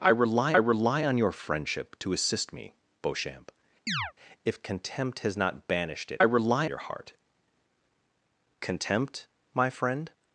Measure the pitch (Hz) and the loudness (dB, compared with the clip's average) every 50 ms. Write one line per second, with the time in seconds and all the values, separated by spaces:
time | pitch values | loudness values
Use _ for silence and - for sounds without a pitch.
0 | - 110 117 117 120 113 110 117 131 151 - 117 110 117 117 110 113 117 131 151 | 8 6 6 6 6 4 4 2 2 4 4 4 6 4 4 4 4 2 2 2
1 | 156 143 127 120 113 95 80 - - - 78 76 73 - - 73 65 _ - _ | 2 2 2 4 2 2 0 -2 -4 -4 -2 -2 -2 -4 -6 -6 -8 _ -12 _
2 | - 95 90 90 - - - - - - - 65 - - _ _ _ _ _ _ | -4 -2 -2 0 0 -2 -2 -2 -4 -6 -8 -14 -14 -16 _ _ _ _ _ _
3 | - 73 69 - - 69 67 65 - - _ _ _ _ _ _ _ - 1077 - | -6 -4 -4 -4 -6 -8 -10 -12 -20 -20 _ _ _ _ _ _ _ -6 -4 -4
4 | 988 740 - _ - - - _ _ 147 - - - - 101 92 - - - - | -4 -8 -10 _ -20 -20 -20 _ _ -4 -4 -4 -8 -8 -6 -6 -6 -10 -6 -4
5 | 131 131 123 - - 107 92 101 98 92 - - _ - 92 87 87 80 76 - | -4 -4 -6 -4 -4 -4 0 0 -2 -2 -2 -6 _ -2 0 0 0 -4 -6 -10
6 | - - - - - 113 120 120 110 113 120 135 160 156 135 - - - - - | -10 -10 0 2 2 4 4 4 4 4 2 2 2 -2 -4 -8 -8 -10 -10 -10
7 | - - _ _ _ _ _ _ _ _ _ _ _ _ _ _ _ _ _ _ | -12 -18 _ _ _ _ _ _ _ _ _ _ _ _ _ _ _ _ _ _
8 | _ _ _ _ _ _ _ _ _ _ _ _ - - 92 87 - - 98 110 | _ _ _ _ _ _ _ _ _ _ _ _ -6 -6 -4 -4 0 0 0 0
9 | 139 135 - - - _ _ _ _ _ _ 135 127 131 - - 131 123 127 143 | 0 -2 -6 -16 -18 _ _ _ _ _ _ 0 0 0 0 -2 -2 -2 -2 -2
10 | 165 - _ _ _ _ | -6 -10 _ _ _ _